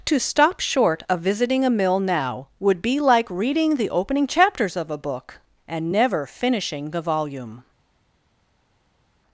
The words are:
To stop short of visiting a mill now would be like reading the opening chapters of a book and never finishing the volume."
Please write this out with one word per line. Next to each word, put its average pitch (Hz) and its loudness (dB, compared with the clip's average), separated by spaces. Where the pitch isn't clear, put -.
To 302 2
stop - 2
short 190 0
of 180 0
visiting 240 0
a 262 2
mill 196 2
now 139 -2
would 190 2
be 254 -2
like 240 4
reading 285 0
the 247 -2
opening 269 0
chapters 311 0
of 156 -4
a 151 -4
book 139 -8
and 165 -4
never 196 2
finishing 165 -4
the 170 -4
volume." 139 -6